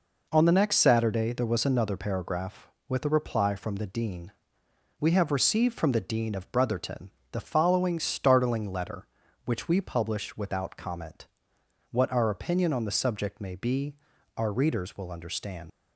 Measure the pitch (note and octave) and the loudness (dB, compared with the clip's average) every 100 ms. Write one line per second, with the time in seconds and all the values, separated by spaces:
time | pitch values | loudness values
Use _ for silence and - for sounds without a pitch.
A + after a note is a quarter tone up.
0 | _ _ _ D#3 E3 F3+ G#3 - C#3+ A#2+ | _ _ _ 4 6 4 4 4 6 6
1 | A2+ A2+ A2+ B2 A#2 A#2 C#3+ B2+ G#2 F#2+ | 4 0 -2 -2 0 0 2 2 0 -2
2 | G#2 F#2+ F2 F2+ F#2 - - _ _ B2+ | -2 -4 -2 -4 -4 -10 -20 _ _ -4
3 | D3 D3+ D3+ A#2 G2+ G2 A2 G2+ G#2 A#2 | 0 0 0 0 0 0 -4 -4 -4 -2
4 | A2+ F2+ F2 _ _ _ _ _ _ _ | -4 -4 -10 _ _ _ _ _ _ _
5 | D#3 F3+ D#3 C#3 - A3 A#3+ - D3+ A#2 | 2 4 4 2 2 2 0 2 2 2
6 | F#2+ A2+ A2+ G2 - A#2+ B2+ F#2+ - - | 0 -4 -2 -4 -2 0 2 0 -4 -10
7 | F#2 _ _ A2+ - D3+ E3+ F3+ F3+ E3+ | -12 _ _ -8 0 2 4 2 0 -2
8 | - - C3+ B2+ B2 A2+ G#2 F#2 F2+ F2+ | -4 0 4 6 4 0 -2 -4 -4 -8
9 | - _ _ _ - A#2+ - F#3 - B2 | -14 _ _ _ -4 -4 0 0 0 -2
10 | G#2+ G#2 - - G2+ F#2+ F#2 - F#2+ F2 | 0 -2 -6 -6 -4 -2 -4 -8 -8 -8
11 | D#2+ - - _ _ _ _ _ _ A#2+ | -10 -14 -20 _ _ _ _ _ _ 0
12 | B2+ B2+ A2 G2+ - F3 F3 C3 A2 - | 2 2 2 0 -2 0 2 0 -2 -2
13 | B2+ G#2+ G2+ _ F#2+ F#2 A#2+ C3 C#3+ D3 | -2 -2 -6 _ -10 -4 -2 -2 -4 -10
14 | _ _ _ - A2 G2+ D3+ A#2 F2+ - | _ _ _ -4 -2 0 0 0 -6 -8
15 | F2+ E2+ E2+ - G#2 F2+ E2 _ _ | -8 -8 -8 -8 -8 -10 -12 _ _